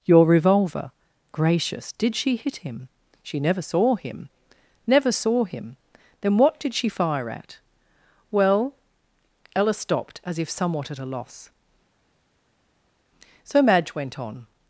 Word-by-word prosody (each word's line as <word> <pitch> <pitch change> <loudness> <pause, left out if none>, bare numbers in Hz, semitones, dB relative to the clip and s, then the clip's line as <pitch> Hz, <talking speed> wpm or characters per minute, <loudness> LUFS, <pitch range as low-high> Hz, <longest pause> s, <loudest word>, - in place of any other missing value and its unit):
"Your 165 -2 +9
revolver." 170 -3 +3 0.4
"Gracious! 160 0 -1
did 225 +1 -1
she 265 +2 0
hit 255 +5 -6
him?" 130 -4 -12 0.3
"She 150 - -7
never 180 +6 0
saw 200 - +2
him." - - -12 0.6
"Never 265 0 +5
saw 230 +2 +1
him! 130 - -12 0.4
Then 200 0 +2
what 285 +6 +5
did 280 -5 -4
she 235 -1 0
fire 150 - -2
at?" - - -13 0.7
"Well" 205 +6 +3 0.8
Ella 205 +3 +2
stopped, - - -5
as 175 -2 -7
if 165 - -4
somewhat 160 -6 -4
at 145 - -10
a 135 - -8
loss. 130 -2 -11 1.9
So 285 -1 +4
Madge 185 -9 +4
went 140 -4 -8
on. 120 -1 -11
180 Hz, 135 wpm, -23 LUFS, 150-220 Hz, 1.9 s, Your